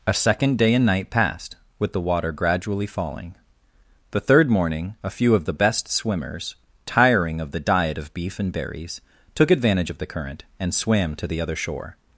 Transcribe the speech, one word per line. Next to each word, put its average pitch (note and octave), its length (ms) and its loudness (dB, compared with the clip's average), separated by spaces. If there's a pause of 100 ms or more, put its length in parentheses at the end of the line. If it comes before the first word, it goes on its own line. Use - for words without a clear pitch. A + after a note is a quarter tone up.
A G#2 80 0
second C3 420 2
day A2+ 160 4
and B2+ 100 4
night G2 280 2
passed, - 460 -2 (200)
with G2+ 140 -2
the G2 80 -2
water E2+ 320 0
gradually F2+ 560 -2
falling. E2+ 480 -8 (760)
The G#2 100 0
third D3 280 6
morning F2 540 0
a G2 60 -4
few A#2 260 2
of F2+ 80 2
the E2+ 100 -4
best G#2 380 0
swimmers, E2 640 -6 (300)
tiring F#2+ 560 2
of D2 100 -6
the E2+ 80 -4
diet E2+ 380 2
of D2 160 -10
beef F2 260 -6
and G2 140 -2
berries, D#2 480 -8 (340)
took D#3 160 4
advantage A2 380 2
of D2 80 -10
the F#2 100 -8
current D2 380 -10 (140)
and F2+ 140 -2
swam F#2+ 420 0
to E2+ 120 -6
the D#2+ 140 -2
other D#2+ 140 -4
shore. - 420 -8 (220)